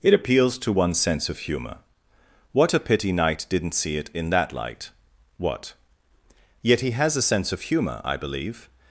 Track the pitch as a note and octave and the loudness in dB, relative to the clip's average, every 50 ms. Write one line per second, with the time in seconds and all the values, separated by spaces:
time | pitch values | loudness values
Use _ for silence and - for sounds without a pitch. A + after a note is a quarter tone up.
0 | - - G2+ G2 - - B2+ C3 B2+ B2+ B2 - - A#2 G#2 F#2 F2+ F2 E2+ - | 6 4 4 4 4 2 4 4 4 4 0 -2 -2 0 2 4 2 2 2 0
1 | - F2+ D#2+ C#2+ - - D2 - - - D2+ C2 A#1+ A1 - - _ _ _ _ | 0 0 0 -2 -2 -6 -8 -8 -6 -6 -6 -6 -6 -10 -14 -16 _ _ _ _
2 | _ _ _ _ _ _ _ _ _ _ - B2+ D#3 D#3+ - - - - A2+ G#2 | _ _ _ _ _ _ _ _ _ _ 2 2 4 4 2 -2 2 2 2 2
3 | - G2 F2+ F2 E2 D#2+ D#2+ - - _ F#2+ F2+ D#2 E2+ - - - D#2+ D2+ D2+ | 2 0 2 2 2 2 0 -2 -4 _ -2 -2 -2 -2 -4 -4 -4 -2 -4 -4
4 | - - - E2 E2 E2 F2+ F2+ D#2+ - C#2 B1 A1+ A#1+ A#1 _ - - _ _ | -6 -6 -8 -6 -2 0 0 0 0 0 -6 -8 -8 -8 -10 _ -18 -20 _ _
5 | _ _ _ _ _ _ _ - F2 D#2+ A#1+ - - - - _ _ _ _ _ | _ _ _ _ _ _ _ -4 -4 -4 -4 -4 -12 -18 -20 _ _ _ _ _
6 | _ _ _ _ _ _ _ _ _ _ _ _ - A2+ A#2+ A2+ C3 B2+ A2+ B2+ | _ _ _ _ _ _ _ _ _ _ _ _ 4 4 4 4 4 -4 -2 0
7 | D3+ D#3+ D3+ C#3 - - A2+ G2+ F2+ - F#2+ F2 - - D#3 E3 A#2+ D2 A#1+ A1 | 0 0 0 0 0 2 0 0 0 -2 -6 -6 -2 -2 0 0 0 -2 -4 -6
8 | - C2+ C#2 C2+ D2 C#2 C#2 C#2 D2 G2+ A#2 - - _ _ _ _ _ | -4 -6 -4 -4 -4 -6 -6 -6 -6 -8 -10 -12 -18 _ _ _ _ _